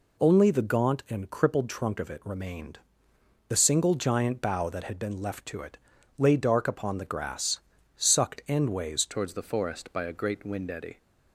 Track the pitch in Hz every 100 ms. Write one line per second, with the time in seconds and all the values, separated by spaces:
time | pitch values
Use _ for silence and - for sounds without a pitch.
0 | _ _ 156 190 202 143 110 117 123 139
1 | - 107 98 - 151 143 123 - 113 104
2 | 85 78 98 95 92 87 76 - _ _
3 | _ _ _ _ _ 113 - 151 175 160
4 | 131 120 120 123 107 92 85 92 - 92
5 | 107 98 101 - - 92 73 - _ _
6 | _ - 139 147 123 117 - - 104 98
7 | - 78 71 - - - _ _ _ _
8 | - - 127 - - 147 139 92 80 76
9 | - - 95 98 - 113 90 82 - 92
10 | 87 82 104 104 101 101 90 85 87 -
11 | _ _ _